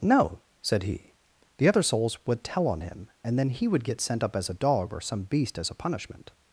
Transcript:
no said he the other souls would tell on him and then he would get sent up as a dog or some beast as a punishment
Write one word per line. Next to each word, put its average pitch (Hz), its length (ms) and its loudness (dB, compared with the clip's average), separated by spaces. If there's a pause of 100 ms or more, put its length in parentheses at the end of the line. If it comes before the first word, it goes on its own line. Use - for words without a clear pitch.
no 214 380 4 (220)
said 101 220 0
he - 300 -6 (440)
the 135 100 6
other 202 160 6
souls 113 420 0
would 117 180 0
tell 180 240 0
on 82 140 -2
him 87 300 -10 (140)
and 117 140 0
then 135 120 2
he 131 180 -2
would 165 160 2
get 120 180 -4
sent 117 220 -2
up 107 120 -2
as 95 140 -2
a 92 40 -6
dog 104 400 0
or 80 80 -8
some 101 220 -6
beast 143 360 -2
as - 100 -4
a 113 60 -10
punishment - 560 -8 (220)